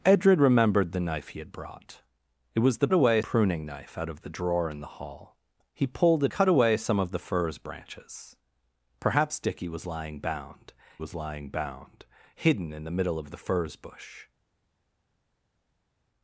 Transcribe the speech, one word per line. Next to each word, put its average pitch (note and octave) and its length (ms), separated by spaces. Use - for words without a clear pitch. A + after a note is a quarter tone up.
Edred F#3+ 360
remembered A2 540
the F#2 60
knife D#2+ 300
he - 100
had D2+ 120
brought. - 500
It A#2 40
was A#2+ 200
the C#3 120
away A#2+ 300
pruning F#2+ 420
knife C#2+ 320
out E2 120
of D#2 140
the - 60
drawer F2 400
in D2 120
the - 160
hall. - 400
He C#3 140
pulled E3 380
it B2 80
cut - 180
away B2 300
some G#2 200
of F#2 140
the E2+ 80
furze E2+ 380
branches. - 800
Perhaps C#3+ 400
Dickie - 280
was E2 160
lying D#2+ 340
bound D2 520
was D#2 160
lying D2+ 360
bound, C#2 540
hidden G2 380
in D#2 100
the D#2+ 60
middle F2 280
of D2 120
the - 80
furze F2 380
bush. - 500